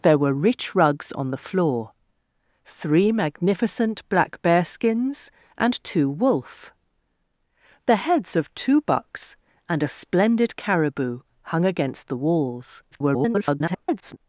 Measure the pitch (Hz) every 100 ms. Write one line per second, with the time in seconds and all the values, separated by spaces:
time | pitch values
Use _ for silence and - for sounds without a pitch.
0 | 170 151 143 139 190 - - 190 156 147
1 | - - 131 131 - 185 165 120 113 _
2 | _ _ _ _ _ _ - - 151 156
3 | 208 226 156 - 175 196 220 - 220 214
4 | - 185 - - 170 170 175 - 226 226
5 | 262 285 - _ _ - 240 - - 180
6 | 139 147 262 160 - - - _ _ _
7 | _ _ _ _ _ _ _ _ - 208
8 | 302 339 185 170 - - - 294 - 131
9 | - - - - _ _ - 156 143 -
10 | - 175 214 233 233 - - 180 151 139
11 | 127 123 _ _ - 165 185 180 135 -
12 | - 127 147 170 135 120 123 - _ -
13 | 143 139 233 208 175 143 165 185 - 247
14 | - -